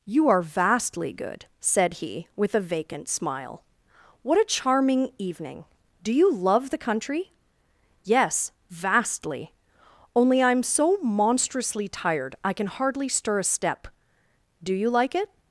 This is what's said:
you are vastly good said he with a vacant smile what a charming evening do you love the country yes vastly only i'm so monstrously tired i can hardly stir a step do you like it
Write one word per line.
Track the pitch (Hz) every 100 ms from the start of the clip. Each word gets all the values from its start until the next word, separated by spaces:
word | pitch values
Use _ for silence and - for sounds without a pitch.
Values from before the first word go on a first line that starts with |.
you | - 254 311
are | 185
vastly | 165 185 180 233 - - 156
good | - - - - _
said | - 202 180
he | - 151 110 -
with | - 208
a | 220
vacant | 175 165 156 147 -
smile | - 160 135 127 - _ _ _ _ - _
what | 233 349
a | 440
charming | - 262 269 269 262 262 -
evening | 190 165 147 135 - _ _ _
do | 196
you | 254 392
love | 226 185 214 269
the | 311
country | - 220 - 302 381 _ _ _ _ _ _ _
yes | 180 240 185 - - _ _
vastly | 170 190 220 226 - 156 131 - _ _ _ _ _ _
only | 240 254 262
i'm | 254 254
so | 233 - 311 403
monstrously | 262 208 208 254 - 262 - 214 202
tired | - 180 156 131 -
i | 196
can | 190
hardly | 202 - 262 269 269
stir | - - 208
a | 180
step | - 175 - - _ _ _ _ _ _ _
do | 170
you | 190 226
like | 240 269
it | 349 415 _ _